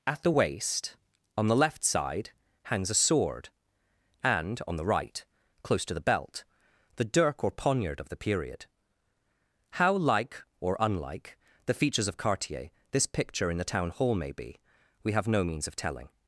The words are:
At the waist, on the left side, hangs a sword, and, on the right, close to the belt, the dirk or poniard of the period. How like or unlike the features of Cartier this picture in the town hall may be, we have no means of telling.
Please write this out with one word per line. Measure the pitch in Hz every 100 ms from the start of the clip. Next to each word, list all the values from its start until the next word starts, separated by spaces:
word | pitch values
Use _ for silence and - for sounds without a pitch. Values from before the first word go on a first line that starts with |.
| -
At | 151
the | 175
waist, | 147 87 78 - - - - _ _ _ -
on | 107
the | 120
left | 156 -
side, | - 82 67 80 - _ _ _
hangs | - 107 95
a |
sword, | - - 156 85 60 - _ _ _ _ _ _ _
and, | 131 98 82 117 -
on | 85
the |
right, | 85 92 - - - _ _ _
close | - 101 -
to |
the | 82
belt, | - 98 - - - _ _ _ _
the | -
dirk | 117 170 156 -
or | 104
poniard | - 143 135 90 71
of | 73
the | 82
period. | 107 98 64 65 - _ _ _ _ _ _ _ _ _ _
How | - 185
like | 196 147 107 127 - - _
or | 90 95
unlike | 107 95 67 85 - - _ _
the | -
features | 123 147 120 101
of | -
Cartier | 113 98 - 71 65 _ _
this | 139 -
picture | - - - 90
in | 85
the |
town | 90 101 87
hall | - 127
may | 104 71
be, | 67 58 - _ _ _ _
we | 107
have | 107 104
no | 107
means | 87 80 -
of |
telling. | - 87 64 64 _